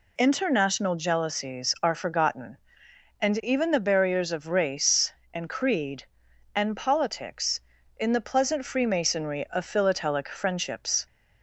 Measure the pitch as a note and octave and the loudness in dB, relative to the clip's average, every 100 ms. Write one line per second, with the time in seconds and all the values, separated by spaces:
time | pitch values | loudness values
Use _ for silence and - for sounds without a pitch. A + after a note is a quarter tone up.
0 | _ - B3+ C#4 F#4+ A#3 G3 - G3+ E3+ | _ 2 4 4 2 4 4 2 -2 0
1 | E3 E3 D#3+ - C3+ B2+ B2+ - E3+ D#3+ | 0 0 0 -4 -8 -6 -4 0 0 0
2 | F3+ D#3+ D#3 - A2 - _ _ - - | -2 2 2 0 -14 -16 _ _ -20 -20
3 | _ _ G#3 G#3 G#3+ C4+ E4 C#4+ G3 F#3+ | _ _ 0 0 0 0 2 2 4 2
4 | F#3 F#3 E3+ E3 D#3 F#3 D3+ C#3 - - | 4 2 -2 -4 0 0 0 0 2 2
5 | - _ _ E3+ E3 - C4 G3 C#3+ C#3 | 0 _ _ -10 -8 -2 0 0 -2 -8
6 | - _ _ _ - G3+ G#3 G#3+ C4 D4+ | -14 _ _ _ -6 -2 -2 -2 0 2
7 | C4+ - G#2+ - - - _ _ _ - | 0 -4 -12 -6 -6 -6 _ _ _ -4
8 | A3 A#3+ A3+ C4 C4+ D4+ C4 C4 A#3+ F#3 | 0 0 2 0 2 -2 -2 -2 0 0
9 | D#3+ E3 D3+ D3 - F3+ - G#3 G3 F#3 | 0 -2 -4 -6 -4 -6 -2 2 2 2
10 | D#3 C#3+ - - F#3+ F3+ - A#2 - - | 0 -2 -4 -4 -4 -2 -6 -6 -4 -4
11 | - _ _ _ | -4 _ _ _